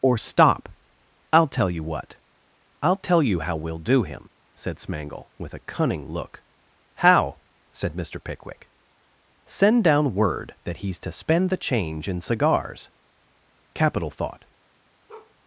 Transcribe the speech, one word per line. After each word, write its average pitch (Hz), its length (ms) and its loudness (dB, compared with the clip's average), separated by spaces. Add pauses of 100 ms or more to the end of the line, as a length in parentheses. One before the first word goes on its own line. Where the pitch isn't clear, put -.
Or 127 160 4
stop - 540 2 (640)
I'll 160 140 6
tell 104 220 0
you 82 140 -4
what 76 320 -8 (640)
I'll 180 140 2
tell 175 260 2
you 101 180 0
how 82 180 -4
we'll 82 280 -6
do 120 180 4
him,' 73 260 -10 (260)
said - 220 -6
Smangle, 76 500 -8 (100)
with 78 160 -8
a - 120 -14
cunning 87 420 -2
look. - 360 -8 (520)
'How?' 143 440 2 (340)
said 82 200 -4
Mister 85 240 -6
Pickwick. - 520 -12 (760)
'Send 220 400 2
down 147 300 4
word 85 500 0
that 87 140 -4
he's 95 220 -4
to - 120 -6
spend 175 380 0
the 180 80 0
change 80 500 -2
in 90 140 -2
cigars. 123 680 -2 (840)
Capital 95 360 0
thought. - 360 -6 (1000)